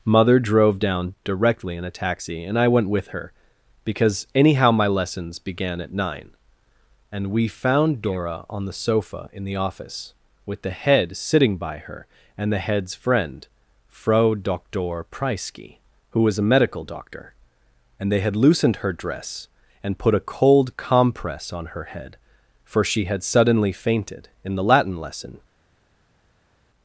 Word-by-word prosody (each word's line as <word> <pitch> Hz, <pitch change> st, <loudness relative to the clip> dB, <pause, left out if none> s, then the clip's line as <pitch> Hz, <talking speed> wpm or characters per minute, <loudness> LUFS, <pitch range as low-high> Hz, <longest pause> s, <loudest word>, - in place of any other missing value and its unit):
Mother 110 Hz, +3 st, +6 dB
drove 105 Hz, -3 st, +4 dB
down 90 Hz, -3 st, -2 dB
directly 100 Hz, -3 st, 0 dB
in 85 Hz, -, -9 dB
a 90 Hz, -, -8 dB
taxi 85 Hz, 0 st, -6 dB
and 100 Hz, +6 st, -4 dB
I 120 Hz, +1 st, +4 dB
went 120 Hz, -4 st, +3 dB
with 100 Hz, -2 st, -2 dB
her -, -, -10 dB, 0.5 s
because 105 Hz, -2 st, 0 dB
anyhow 135 Hz, -3 st, +6 dB
my 110 Hz, -2 st, +3 dB
lessons 90 Hz, -3 st, -4 dB
began 90 Hz, -1 st, -6 dB
at 85 Hz, -, -12 dB
nine 90 Hz, -8 st, -5 dB, 0.8 s
and 100 Hz, -1 st, -6 dB
we 115 Hz, +3 st, 0 dB
found 135 Hz, +5 st, +1 dB
Dora 85 Hz, -5 st, -5 dB
on 100 Hz, -2 st, -7 dB
the 95 Hz, -, -8 dB
sofa 110 Hz, 0 st, -3 dB
in 100 Hz, -, -11 dB
the 100 Hz, 0 st, -6 dB
office 95 Hz, -1 st, -7 dB, 0.3 s
with 100 Hz, +1 st, -8 dB
the 95 Hz, -, -5 dB
head 95 Hz, -4 st, +2 dB
sitting 135 Hz, -, +3 dB
by 80 Hz, -3 st, -8 dB
her 75 Hz, -, -15 dB, 0.3 s
and 105 Hz, +1 st, -2 dB
the 105 Hz, -, 0 dB
head's 100 Hz, -2 st, -3 dB
friend, 100 Hz, -, -2 dB, 0.4 s
Frau 110 Hz, 0 st, +2 dB
Doktor 90 Hz, -3 st, -5 dB
Preisky, 130 Hz, -10 st, -7 dB, 0.3 s
who 115 Hz, -, +1 dB
was 110 Hz, -2 st, +2 dB
a -, -, +1 dB
medical 125 Hz, +2 st, +3 dB
doctor, -, -, -14 dB, 0.7 s
and 100 Hz, +1 st, -3 dB
they 100 Hz, -1 st, +2 dB
had 105 Hz, 0 st, -2 dB
loosened 130 Hz, -, +4 dB
her 100 Hz, -2 st, -3 dB
dress 85 Hz, -, -9 dB, 0.4 s
and 100 Hz, -1 st, -5 dB
put 115 Hz, -3 st, +3 dB
a -, -, +2 dB
cold 135 Hz, +2 st, +4 dB
compress 120 Hz, -, 0 dB
on 85 Hz, -2 st, -9 dB
her -, -, -10 dB
head -, -, -14 dB, 0.5 s
for -, -, +2 dB
she 110 Hz, -, 0 dB
had 100 Hz, 0 st, -4 dB
suddenly 115 Hz, -2 st, +3 dB
fainted 115 Hz, +1 st, -4 dB, 0.2 s
in 95 Hz, 0 st, -5 dB
the 95 Hz, -, -3 dB
Latin 95 Hz, -2 st, +4 dB
lesson. 75 Hz, -5 st, -11 dB
100 Hz, 155 wpm, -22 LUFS, 95-115 Hz, 0.8 s, Mother